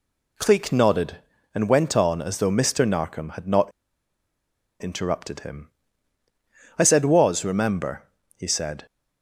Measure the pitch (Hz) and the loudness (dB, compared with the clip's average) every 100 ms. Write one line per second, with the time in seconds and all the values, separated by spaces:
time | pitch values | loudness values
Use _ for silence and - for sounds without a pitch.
0 | _ _ _ _ - 196 - 127 113 90 | _ _ _ _ 2 2 2 4 4 4
1 | 82 - _ _ _ 107 104 131 156 117 | -2 -10 _ _ _ -6 2 2 2 0
2 | 87 82 76 98 98 101 131 - 120 90 | 0 -2 -6 -2 0 0 -2 0 0 0
3 | 80 - 78 85 90 98 - _ _ _ | -4 -10 -12 -12 0 0 0 _ _ _
4 | _ _ _ _ _ _ _ _ 92 - | _ _ _ _ _ _ _ _ -10 -6
5 | 90 85 - 73 - 71 73 _ _ _ | -4 -4 -6 -14 -12 -14 -18 _ _ _
6 | _ _ _ _ _ _ - - 165 151 | _ _ _ _ _ _ -14 0 4 4
7 | 139 165 120 87 98 95 110 95 73 69 | 4 4 4 2 -2 0 0 -2 -6 -8
8 | _ _ _ _ 90 - 78 73 - _ | _ _ _ _ -6 -4 -6 -10 -16 _
9 | _ _ | _ _